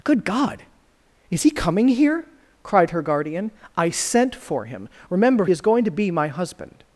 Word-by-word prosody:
"Good 295 Hz, -8 st, +2 dB
God, 275 Hz, +2 st, -2 dB, 0.7 s
is -, -, -2 dB
he 305 Hz, -, +6 dB
coming 215 Hz, -, +1 dB
here?" 300 Hz, +5 st, +2 dB, 0.4 s
cried 185 Hz, -5 st, +4 dB
her 170 Hz, -1 st, -4 dB
guardian. 155 Hz, +7 st, -3 dB, 0.3 s
"I 170 Hz, 0 st, +1 dB
sent 245 Hz, +6 st, +1 dB
for -, -, -6 dB
him. -, -, -14 dB, 0.2 s
Remember 225 Hz, +2 st, +4 dB
is 180 Hz, -, +1 dB
going 230 Hz, +2 st, +3 dB
to 215 Hz, -, 0 dB
be 205 Hz, -2 st, -2 dB
my 155 Hz, -3 st, -1 dB
husband." 175 Hz, +2 st, -10 dB
210 Hz, 175 wpm, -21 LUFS, 170-255 Hz, 0.7 s, he